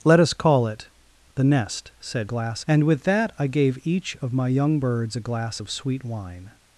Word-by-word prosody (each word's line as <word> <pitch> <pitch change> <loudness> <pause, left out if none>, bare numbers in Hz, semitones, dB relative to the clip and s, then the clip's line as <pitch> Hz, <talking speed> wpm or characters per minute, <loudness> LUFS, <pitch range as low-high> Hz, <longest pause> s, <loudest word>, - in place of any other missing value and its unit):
"Let 165 +2 +8
us 165 -7 +5
call 140 -7 +4
it 110 +1 -7 0.5
The 135 - 0
Nest," 135 - +1
said 105 - -6
glass; 115 +1 -5
and 150 -1 +5
with 150 -3 +2
that 210 +3 +2
I 140 - 0
gave 135 0 0
each 175 +2 -2
of 130 -3 -6
my 130 -1 0
young 145 +3 +2
birds 120 -3 -2
a 120 - -5
glass 115 -2 -5
of 105 -3 -11
sweet 130 +6 -4
wine. 100 -4 -11
130 Hz, 205 wpm, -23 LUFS, 115-150 Hz, 0.5 s, Let